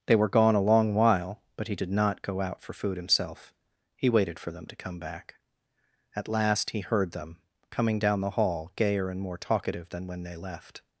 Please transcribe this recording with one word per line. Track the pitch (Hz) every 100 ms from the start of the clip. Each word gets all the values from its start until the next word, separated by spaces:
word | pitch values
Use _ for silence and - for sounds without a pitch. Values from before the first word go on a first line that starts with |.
| -
They |
were | 113 104
gone | 117 110
a | 104
long | 98 113 110
while, | 104 113 92 90 101 _
but | - 107
he |
did | 101 90
not | 98 104 -
go | - 95
out | 95 -
for | -
food | - 101 90
himself; | 87 - 85 82 - _ _ _ _
he | _ 127
waited | 113 92 82
for | -
them | 85
to | -
come | - - 87
back. | 82 82 - _ _ _ _ _ _ _ _
At | - 104
last | 110 107 107 -
he | 110
heard | - 107 92
them | 85 78 82 _ _ _
coming | - 113 107
down | 104 101
the | 98
hall, | 107 101 82 82
gayer | - 104 101 92
and | 92
more | 95 87
talkative | - 110 95 87 85
than | 90 92
when | 90
they | 87
left. | 85 92 82 - - _ _